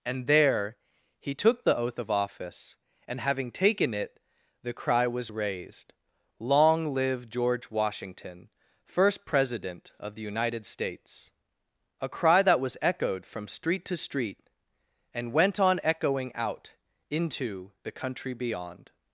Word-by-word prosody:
And 125 Hz, 0 st, -4 dB
there 140 Hz, -7 st, +5 dB, 0.4 s
he 140 Hz, -, -5 dB
took 225 Hz, -, +3 dB
the -, -, +5 dB
oath 120 Hz, 0 st, -3 dB
of 115 Hz, -2 st, -5 dB
office, 100 Hz, -3 st, -3 dB, 0.3 s
and 125 Hz, 0 st, -6 dB
having 135 Hz, -2 st, -1 dB
taken 200 Hz, -, +3 dB
it 105 Hz, -, -5 dB, 0.4 s
the 120 Hz, -, -5 dB
cry 120 Hz, +1 st, +2 dB
was 120 Hz, -2 st, -3 dB
raised, 105 Hz, -4 st, -6 dB, 0.5 s
"Long 155 Hz, +4 st, +4 dB
Live 130 Hz, -2 st, -1 dB
George 125 Hz, 0 st, -1 dB
Washington, 95 Hz, -4 st, -4 dB, 0.3 s
First 200 Hz, +2 st, +2 dB
President 120 Hz, -, -1 dB
of 105 Hz, 0 st, -9 dB
the 110 Hz, -, -9 dB
United 115 Hz, +1 st, -2 dB
States," -, -, -5 dB, 0.7 s
a -, -, -3 dB
cry 170 Hz, +4 st, +5 dB
that 180 Hz, -6 st, +6 dB
was 130 Hz, -1 st, -3 dB
echoed 95 Hz, -, 0 dB
from 105 Hz, -2 st, -9 dB
street 170 Hz, -, -2 dB
to 180 Hz, -, 0 dB
street, 125 Hz, -9 st, 0 dB, 0.7 s
and 120 Hz, 0 st, -5 dB
went 190 Hz, +6 st, +4 dB
on 185 Hz, -1 st, +5 dB
echoing 135 Hz, -5 st, 0 dB
out -, -, -5 dB, 0.4 s
into 125 Hz, -, -1 dB
the -, -, -7 dB
country 130 Hz, 0 st, -6 dB
beyond. 100 Hz, -8 st, -6 dB
125 Hz, 140 wpm, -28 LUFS, 110-150 Hz, 0.7 s, that